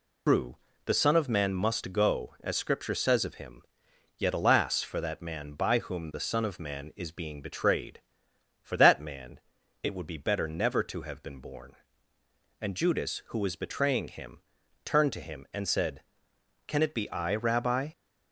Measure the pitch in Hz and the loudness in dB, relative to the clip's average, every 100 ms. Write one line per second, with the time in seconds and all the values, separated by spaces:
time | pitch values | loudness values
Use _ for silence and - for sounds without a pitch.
0 | _ _ 156 110 65 - _ _ - - | _ _ 4 4 2 -10 _ _ -2 2
1 | 147 165 135 107 98 95 107 113 95 92 | 4 4 4 2 2 2 0 0 -4 2
2 | 104 69 64 - 95 92 - 139 - 98 | 2 2 -4 -8 -4 -4 -2 -2 -2 -2
3 | - 123 90 - 64 60 _ _ _ _ | 2 2 0 -6 -14 -14 _ _ _ _
4 | _ _ 92 85 101 127 71 - - 87 | _ _ 0 4 4 4 2 -4 -4 -4
5 | 80 78 85 80 73 73 98 120 - 90 | -4 -6 -6 -6 -8 -2 0 0 0 -6
6 | 80 76 - 117 110 - 76 71 73 - | -4 -6 -4 -2 -2 -4 -8 -8 -10 -10
7 | 85 - 80 73 69 - 104 85 58 - | -10 -6 -8 -6 -10 0 2 2 -2 -16
8 | _ _ _ _ _ _ - 90 147 151 | _ _ _ _ _ _ -8 8 8 8
9 | 76 69 64 - _ _ _ _ 143 95 | -4 -10 -12 -16 _ _ _ _ -6 -4
10 | 80 80 107 101 80 80 117 123 - 87 | -6 -4 0 0 0 0 0 0 -2 -6
11 | 78 71 78 67 65 65 64 - _ _ | -8 -8 -10 -10 -12 -12 -14 -20 _ _
12 | _ _ _ _ _ _ 104 92 175 110 | _ _ _ _ _ _ -4 0 2 2
13 | 71 - - 113 98 - 92 - 143 127 | -2 -6 -4 0 0 -2 -6 0 2 2
14 | 78 - 62 - _ _ _ _ - 151 | -2 -10 -12 -14 _ _ _ _ 0 2
15 | 151 92 76 71 69 101 98 - 85 71 | 4 0 -8 -10 -8 -6 -2 0 0 -4
16 | _ _ _ _ _ _ - 147 151 151 | _ _ _ _ _ _ -4 0 0 0
17 | 104 90 85 107 117 117 120 123 147 - | -4 -2 0 0 2 2 2 0 -2 -10
18 | _ _ _ | _ _ _